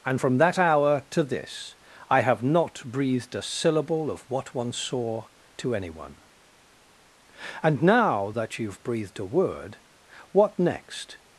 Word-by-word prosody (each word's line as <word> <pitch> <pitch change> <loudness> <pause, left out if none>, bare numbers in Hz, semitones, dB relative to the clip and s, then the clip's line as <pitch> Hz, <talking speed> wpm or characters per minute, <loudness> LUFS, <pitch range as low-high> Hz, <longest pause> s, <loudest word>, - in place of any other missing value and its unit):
And 130 -1 0
from 130 -1 +2
that 175 +5 +5
hour 145 -5 +4
to 170 - +2
this 145 - -8 0.3
I - - +6
have 120 -2 +2
not 155 +3 +1
breathed 130 -1 -3
a - - -5
syllable 160 -2 0
of - - -11
what 130 +3 -5
one 120 -2 -4
saw 115 -5 -4 0.3
to - - -3
anyone." 80 -6 -9 1.4
"And 155 -3 +2
now 195 - +5
that 110 0 -5
you've 105 -5 -8
breathed 110 -6 -6
a - - -6
word, - - -2 0.5
what 205 0 +4
next 170 -3 -3
135 Hz, 140 wpm, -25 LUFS, 115-160 Hz, 1.4 s, I